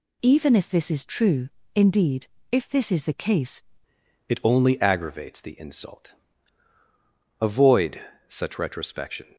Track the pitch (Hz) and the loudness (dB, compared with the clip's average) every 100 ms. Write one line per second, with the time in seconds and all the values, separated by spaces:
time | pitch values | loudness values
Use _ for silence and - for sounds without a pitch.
0 | _ _ 247 294 294 226 - 175 - 147 | _ _ 2 4 4 2 2 -2 0 -4
1 | - - 220 135 127 _ _ 208 202 208 | -6 0 0 0 -4 _ _ 2 2 4
2 | 160 131 - _ _ 262 - 277 233 165 | 0 -2 -8 _ _ -4 -2 -4 0 -2
3 | 147 - - 196 127 - _ - _ _ | -2 -6 -2 0 0 -6 _ -20 _ _
4 | _ _ _ 120 113 127 131 127 101 92 | _ _ _ 0 2 4 4 2 2 0
5 | 82 76 71 - 80 - 76 - - - | -4 -10 -12 -12 -14 -14 -12 -12 -14 -16
6 | - _ _ _ _ _ _ _ _ _ | -20 _ _ _ _ _ _ _ _ _
7 | _ _ _ _ 107 107 135 117 80 - | _ _ _ _ -4 4 4 6 0 -6
8 | - _ _ - 85 - 82 - 78 - | -20 _ _ -8 -8 -6 -8 -8 -10 -10
9 | 71 - - | -12 -14 -16